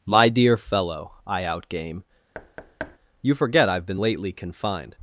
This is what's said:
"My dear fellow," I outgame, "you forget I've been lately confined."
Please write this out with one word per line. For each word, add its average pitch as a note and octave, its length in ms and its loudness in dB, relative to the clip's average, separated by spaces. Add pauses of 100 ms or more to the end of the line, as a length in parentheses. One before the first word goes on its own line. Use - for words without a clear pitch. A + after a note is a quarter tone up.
"My A2 220 6
dear A#2+ 280 4
fellow," F2 600 -6 (100)
I F#2+ 160 -4
outgame, E2 580 -8 (1200)
"you C#3 140 2
forget C3+ 340 2
I've F2+ 160 -2
been F#2+ 160 -6
lately G2 320 -2
confined." F2+ 720 -8